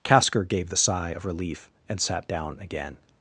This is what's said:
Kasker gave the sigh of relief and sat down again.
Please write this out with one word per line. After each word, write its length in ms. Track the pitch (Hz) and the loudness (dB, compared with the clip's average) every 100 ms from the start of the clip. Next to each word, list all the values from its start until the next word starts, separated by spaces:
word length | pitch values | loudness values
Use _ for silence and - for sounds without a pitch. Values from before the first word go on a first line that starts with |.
Kasker 440 | - 135 - 117 90 | 8 6 6 0 0
gave 220 | 98 90 | -2 -2
the 80 | - | 0
sigh 340 | - 90 85 | 0 0 -4
of 180 | 82 | -6
relief 440 | 101 85 90 76 - _ - | -6 -4 -6 -6 -12 _ -8
and 100 | 101 | -4
sat 280 | - 87 - | -2 -4 -4
down 300 | 85 78 67 | -4 -4 -8
again. 380 | 95 78 71 67 _ _ | -8 -8 -8 -12 _ _